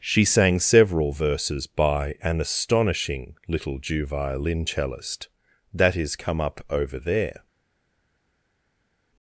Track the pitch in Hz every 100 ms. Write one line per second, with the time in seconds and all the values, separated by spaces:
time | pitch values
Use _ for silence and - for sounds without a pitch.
0 | - 110 101 113 95 90 - 117 104 82
1 | 73 69 76 71 - 71 - - 76 73
2 | 71 - 82 82 73 - - 113 107 -
3 | - 69 64 - - 80 - 69 - 78
4 | 71 71 69 67 76 82 80 - 69 62
5 | - - - _ _ _ _ 87 92 85
6 | 76 - - 80 73 - - 71 69 67
7 | 80 104 85 - _ _ _ _ _ _
8 | _ _ _ _ _ _ _ _ _ _
9 | _ _